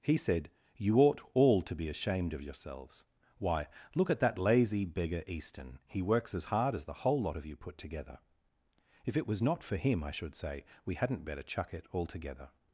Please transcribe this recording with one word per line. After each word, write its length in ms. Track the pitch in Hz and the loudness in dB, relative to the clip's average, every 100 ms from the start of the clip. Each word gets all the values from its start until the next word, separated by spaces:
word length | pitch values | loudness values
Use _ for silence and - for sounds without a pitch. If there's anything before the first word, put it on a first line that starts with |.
He 160 | - 160 | 2 2
said, 320 | - 87 76 _ _ | 2 0 -2 _ _
'You 220 | - 101 110 | -2 4 8
ought 240 | 143 - - | 6 4 -2
all 280 | 127 139 101 | 6 6 6
to 140 | - | 2
be 120 | 80 80 | -6 -4
ashamed 460 | 76 - 92 87 | -4 -2 0 -2
of 80 | 73 | -4
yourselves. 600 | 71 69 - 67 65 - _ _ _ _ | -8 -12 -12 -12 -14 -20 _ _ _ _
Why, 300 | 95 80 73 - - | 0 0 -2 -14 -6
look 140 | 156 180 | -2 0
at 100 | 156 | 4
that 180 | 127 92 | 2 2
lazy 480 | 95 123 113 104 | 4 6 4 2
beggar 380 | 95 80 85 85 - | -2 -2 -2 -2 -4
Easton, 520 | 85 - - 65 65 | -6 -6 -8 -14 -16
he 160 | _ 98 | _ -4
works 320 | 90 117 - | 2 0 0
as 120 | 90 | -6
hard 300 | - 107 131 | 0 0 0
as 100 | 104 | -2
the 160 | - - | -8 -2
whole 200 | 127 143 | 0 0
lot 160 | 92 76 | 0 -4
of 100 | 76 | -8
you 100 | 71 | -12
put 220 | - - | -12 -12
together. 420 | 76 78 71 69 _ _ _ _ _ _ _ _ - | -10 -10 -10 -16 _ _ _ _ _ _ _ _ -2
If 100 | 123 | -2
it 100 | 127 | 0
was 140 | 104 | 2
not 220 | 120 170 | 2 0
for 120 | - 98 | -2 0
him 280 | 135 101 | 2 0
I 80 | 73 | -2
should 240 | - 80 - | -6 -8 -6
say 280 | 78 71 - - - | -6 -8 -12 -12 -8
we 100 | 90 | -2
hadn't 300 | 127 120 78 | -2 -4 -6
better 160 | 71 | -10
chuck 320 | - - 90 | -6 -6 -6
it 120 | 82 - | -8 -6
altogether.'" 560 | 90 85 82 73 64 67 _ _ | -4 -4 -6 -10 -10 -16 _ _